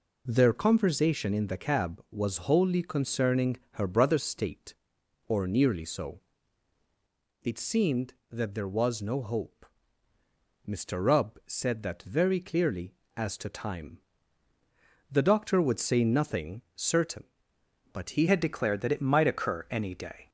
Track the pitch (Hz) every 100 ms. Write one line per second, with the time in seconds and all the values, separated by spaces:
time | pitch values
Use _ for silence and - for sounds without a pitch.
0 | _ _ - 117 123 - 214 226 190 151
1 | 160 151 104 104 101 92 - 139 87 87
2 | _ 110 101 92 - 160 185 180 170 143
3 | 135 - 127 127 127 123 _ - 98 98
4 | 139 151 - - 95 - - _ _ _
5 | _ _ _ 107 92 110 139 90 80 -
6 | 87 90 _ _ _ _ _ _ _ _
7 | _ _ _ _ 120 113 - 226 190 123
8 | 127 _ _ 117 110 104 98 101 120 110
9 | 104 135 107 113 90 _ - _ _ _
10 | _ _ _ _ _ _ - 101 - 92
11 | 101 147 110 - _ - 127 113 104 85
12 | 92 123 185 185 185 165 170 90 92 _
13 | _ - 107 - 104 - 107 87 76 87
14 | _ _ _ _ _ _ _ _ _ _
15 | _ 139 143 208 - 185 151 113 - 123
16 | 117 131 151 95 78 107 _ - - 165
17 | 160 - - _ _ _ _ _ _ 98
18 | - - 170 190 160 - 113 101 120 143
19 | 135 143 151 - - 85 - 117 101 90
20 | 90 - -